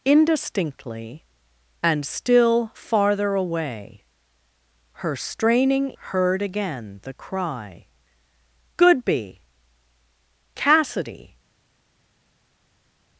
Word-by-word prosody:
Indistinctly, 165 - 0 0.6
and 155 -4 +2
still 235 - +3
farther 205 -2 0
away, 145 - -5 0.9
her - - -4
straining 265 +4 +1
heard 185 +1 -1
again 160 - -5
the 135 - -9
cry, 135 - -8 0.9
"Goodby, 240 - +3 1.1
Cassidy!" 305 +2 +1
190 Hz, 60 wpm, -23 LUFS, -, 1.1 s, still